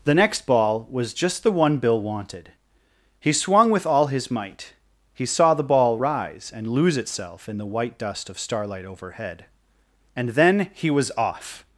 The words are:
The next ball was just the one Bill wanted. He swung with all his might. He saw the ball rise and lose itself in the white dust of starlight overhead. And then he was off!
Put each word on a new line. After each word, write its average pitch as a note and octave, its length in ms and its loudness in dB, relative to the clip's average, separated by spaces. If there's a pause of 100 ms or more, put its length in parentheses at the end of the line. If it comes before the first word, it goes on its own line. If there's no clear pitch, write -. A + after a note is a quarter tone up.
The D3 120 4
next G#3 320 2
ball A2+ 420 2
was A#2+ 240 -4
just - 300 -4
the G#3+ 80 4
one D#3 260 2
Bill A#2 220 2
wanted. G2+ 500 -10 (680)
He D3+ 120 0
swung G3+ 380 4
with G3+ 160 0
all D3 220 4
his C3 240 -4
might. G2+ 420 -8 (400)
He B2 140 -6
saw E3 260 4
the D3+ 100 0
ball C3 340 2
rise A2+ 600 -4
and A2 140 -8
lose D3 280 2
itself F#2 520 -8
in G#2+ 100 -8
the G#2 80 -8
white A2+ 320 -6
dust G2+ 300 -8
of F#2+ 100 -14
starlight G2+ 460 -6
overhead. F#2 600 -12 (720)
And A#2+ 160 -4
then F3+ 420 4
he - 160 -4
was C#3+ 280 2
off! - 480 -6 (120)